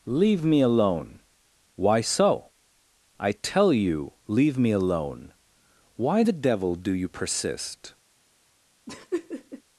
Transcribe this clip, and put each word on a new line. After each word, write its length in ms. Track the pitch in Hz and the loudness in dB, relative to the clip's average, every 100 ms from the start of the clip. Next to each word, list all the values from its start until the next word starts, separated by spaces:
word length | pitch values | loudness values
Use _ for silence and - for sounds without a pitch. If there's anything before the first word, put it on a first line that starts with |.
| - | -2
"Leave 360 | 135 214 196 | 2 2 2
me 180 | 156 151 | 2 4
alone." 580 | 127 117 101 82 110 - _ _ _ _ _ | 4 4 2 0 -6 -18 _ _ _ _ _
"Why 260 | - 98 113 | -2 2 2
so?" 480 | 113 - 196 - - _ _ _ _ _ _ _ | 0 2 2 2 -6 _ _ _ _ _ _ _
"I 140 | 101 | -4
tell 400 | 107 - 185 202 | -4 -2 2 2
you, 400 | 123 95 78 69 _ - | 2 0 -2 -6 _ -4
leave 280 | 107 151 131 | 0 2 2
me 140 | 117 | 2
alone. 640 | 104 92 85 73 62 69 _ _ _ _ _ _ - | 2 0 -2 -4 -10 -18 _ _ _ _ _ _ -6
Why 260 | 123 208 | -2 2
the 140 | 233 | 0
devil 420 | 170 131 107 92 87 | 0 0 0 -2 -2
do 160 | 95 | -2
you 160 | 92 90 | -2 -4
persist?" 880 | - 95 - 90 62 - - - _ _ _ _ _ _ _ _ _ - - - 339 - 302 _ 277 _ | -6 -6 -4 -6 -8 -12 -16 -20 _ _ _ _ _ _ _ _ _ -20 -20 -8 -8 -8 -16 _ -20 _